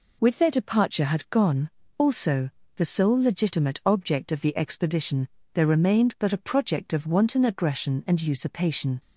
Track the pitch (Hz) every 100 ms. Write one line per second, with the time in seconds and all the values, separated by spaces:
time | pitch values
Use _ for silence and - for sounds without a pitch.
0 | _ _ 233 - 330 269 - 220 190 -
1 | 143 156 - 233 196 135 151 _ - -
2 | 294 254 - 135 131 _ - - 170 -
3 | 196 254 254 196 214 165 143 - 190 202
4 | - 139 - 147 151 156 156 - 165 165
5 | - 135 131 - - - 156 160 180 214
6 | 240 - 202 190 - 277 - 147 - 156
7 | 156 175 226 262 254 190 160 139 - 135
8 | - 170 160 139 - - 175 - 135 127
9 | _